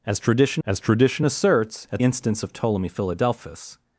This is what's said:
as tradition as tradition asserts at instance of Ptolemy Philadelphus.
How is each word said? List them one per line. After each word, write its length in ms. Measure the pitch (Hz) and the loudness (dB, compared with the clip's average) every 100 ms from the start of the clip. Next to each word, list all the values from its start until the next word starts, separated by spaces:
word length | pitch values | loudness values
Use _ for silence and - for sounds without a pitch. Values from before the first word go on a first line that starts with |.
as 140 | - 104 | -4 -2
tradition 440 | - 117 139 - | 0 2 2 0
as 140 | - 98 | -4 -2
tradition 460 | - 113 131 - | 2 4 4 2
asserts 640 | 147 - 202 135 110 - - | -2 0 2 2 0 -8 -10
at 100 | 92 | 0
instance 400 | 127 123 113 104 | 0 0 -2 -2
of 100 | 98 | -6
Ptolemy 360 | - 117 101 90 | -4 -2 0 -2
Philadelphus. 880 | - 95 85 123 117 - 80 - - _ | -4 -4 0 -2 -2 -10 -18 -20 -20 _